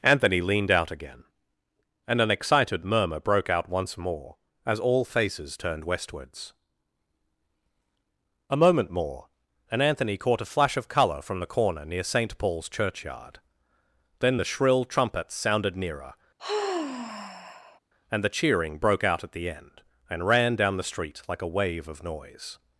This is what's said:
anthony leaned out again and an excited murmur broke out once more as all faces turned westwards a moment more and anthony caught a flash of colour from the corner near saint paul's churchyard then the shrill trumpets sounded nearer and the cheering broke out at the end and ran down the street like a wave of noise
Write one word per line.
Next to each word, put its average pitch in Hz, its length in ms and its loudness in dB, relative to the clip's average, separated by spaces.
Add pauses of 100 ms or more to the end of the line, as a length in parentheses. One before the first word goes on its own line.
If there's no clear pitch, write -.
anthony 117 380 6
leaned 98 300 2
out 85 200 4
again 71 340 -14 (800)
and 120 140 2
an 110 100 4
excited 107 520 2
murmur 90 360 0
broke 101 300 2
out 87 200 0
once 92 280 -2
more 82 400 -6 (280)
as 110 140 0
all 123 260 2
faces 95 520 -2
turned 78 280 -4
westwards - 680 -8 (2000)
a 135 80 2
moment 156 320 6
more 76 380 -4 (420)
and 113 120 0
anthony 135 360 0
caught 120 240 0
a 107 40 -6
flash 143 300 2
of 123 120 -4
colour 82 340 2
from 92 200 -6
the 87 80 -4
corner 90 380 0
near 87 180 -4
saint - 360 -2
paul's 85 300 -4
churchyard 65 720 -6 (840)
then 127 160 2
the 101 100 0
shrill 131 400 2
trumpets - 480 -2
sounded 104 420 0
nearer 78 380 -8 (2000)
and 107 100 0
the 101 80 0
cheering 82 480 0
broke 104 280 2
out 87 180 0
at - 80 -16
the 85 180 -6
end - 320 -14 (280)
and 87 180 -4
ran 120 300 4
down 98 180 2
the 92 80 -4
street - 460 -8
like 87 120 -6
a 85 120 -6
wave 87 340 -2
of 78 160 -14
noise 78 540 -12 (220)